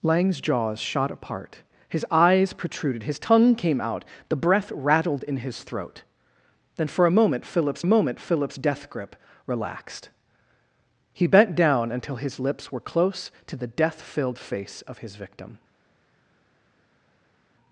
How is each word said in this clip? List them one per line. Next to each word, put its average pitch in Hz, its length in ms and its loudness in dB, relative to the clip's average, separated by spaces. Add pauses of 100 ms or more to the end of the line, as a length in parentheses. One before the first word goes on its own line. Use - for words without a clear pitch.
Lang's 165 380 2
jaws 113 380 0
shot 135 320 -2
apart, - 500 -12 (260)
his - 220 -4
eyes 185 440 4
protruded, 131 500 -4
his 139 160 -4
tongue 226 340 6
came 165 260 0
out 104 240 -4 (260)
the - 60 2
breath 180 380 0
rattled 147 500 2
in 139 140 -4
his 123 240 -8
throat. - 400 -8 (760)
Then 156 100 -2
for 175 180 2
a 170 60 4
moment 175 340 2
Philip's 143 400 -2
moment 180 340 2
Philip's 143 380 -2
death 143 340 -4
grip 120 260 -12 (300)
relaxed. - 640 -8 (1040)
He 180 140 0
bent 185 280 6
down 135 360 2
until 120 260 -6
his 131 240 -8
lips 139 320 -4
were 123 80 -6
close - 500 -2 (160)
to 143 100 -10
the 123 100 -6
death 156 340 -2
filled 127 380 -4
face - 480 -8
of - 120 -16
his 101 180 -14
victim. 104 420 -16 (2250)